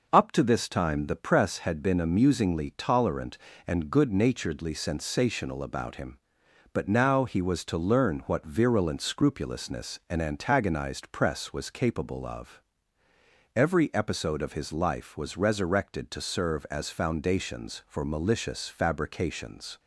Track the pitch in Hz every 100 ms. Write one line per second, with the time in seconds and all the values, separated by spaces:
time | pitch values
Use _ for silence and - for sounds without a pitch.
0 | _ 175 202 - 117 113 - 107 85 73
1 | 73 80 - 160 98 - - 78 95 90
2 | 82 92 135 117 95 80 73 - - 123
3 | 113 69 62 - - - - 87 76 143
4 | 143 98 120 120 90 73 80 76 - 73
5 | - - 127 - 69 65 65 69 62 -
6 | 65 67 _ _ _ _ _ - - 113
7 | 135 135 127 98 90 87 - 87 87 123
8 | 120 71 - 85 80 76 120 113 85 69
9 | - - 147 - 65 60 - 62 - -
10 | _ 85 80 73 - 139 98 78 69 67
11 | - - 107 - - 71 - - 120 -
12 | 62 65 62 58 60 - _ _ _ _
13 | _ _ _ _ _ 110 151 180 151 104
14 | 107 90 87 76 73 78 71 78 87 64
15 | - - 73 82 104 104 87 98 - 76
16 | 62 71 - - 85 78 - 73 71 -
17 | 85 80 73 92 - 60 53 - _ -
18 | 71 78 90 113 - 64 - - 85 78
19 | 73 - 85 - 53 50 - -